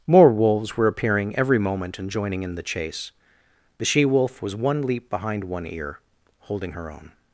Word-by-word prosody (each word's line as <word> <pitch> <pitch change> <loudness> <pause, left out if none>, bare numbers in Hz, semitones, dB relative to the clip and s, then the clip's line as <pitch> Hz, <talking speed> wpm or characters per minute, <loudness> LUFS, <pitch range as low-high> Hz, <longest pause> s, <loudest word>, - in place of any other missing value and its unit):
More 175 -2 +10
wolves 110 -1 +1
were 115 -1 +3
appearing 105 -2 0
every 130 -2 +3
moment 95 -1 -4
and 95 0 -7
joining 100 -2 -4
in 90 -1 -7
the 85 - -9
chase. 80 0 -6 0.7
The - - -6
she 145 -1 +5
wolf 130 -1 +1
was 100 0 -6
one 140 +7 -1
leap 125 -2 -4
behind 105 0 -4
One 90 -2 -7
Ear 80 -3 -9 0.4
holding 95 -3 -7
her 85 -2 -10
own. 75 - -18
105 Hz, 190 wpm, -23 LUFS, 95-125 Hz, 0.7 s, More